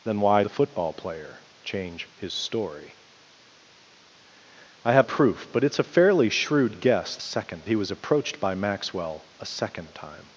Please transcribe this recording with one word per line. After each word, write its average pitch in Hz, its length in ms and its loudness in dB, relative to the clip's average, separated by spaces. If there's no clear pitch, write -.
"Then 104 160 -2
why 101 240 6
the 101 80 0
football 90 420 0
player 78 500 -10
change 87 540 -8
his 92 180 -10
story?" 80 640 -6
"I 120 100 2
have 131 120 8
proof, - 500 2
but 123 140 2
it's - 140 0
a - 120 -2
fairly 175 380 6
shrewd 113 520 0
guess 110 380 2
second 92 500 -8
he 110 80 2
was 101 160 -4
approached - 480 -2
by 95 160 -2
Maxwell 95 680 -6
a 113 60 -14
second 92 500 -10
time. - 420 -18